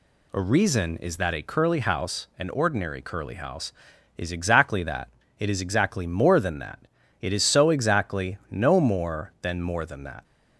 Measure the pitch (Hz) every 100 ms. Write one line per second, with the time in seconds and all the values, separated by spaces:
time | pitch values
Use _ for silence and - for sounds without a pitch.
0 | _ _ _ 101 92 143 214 123 85 82
1 | 87 85 87 82 - - 165 165 107 78
2 | 80 - - - 92 127 165 127 85 67
3 | - 87 69 62 71 69 - _ - -
4 | _ - 85 87 90 123 - 101 80 65
5 | - _ _ _ 104 95 92 107 98 -
6 | 87 90 147 180 92 73 52 50 _ _
7 | _ _ 95 104 - 143 156 156 110 101
8 | - 98 92 95 _ 98 123 185 135 95
9 | 85 78 87 _ 90 87 87 85 80 69
10 | 69 - _ _ _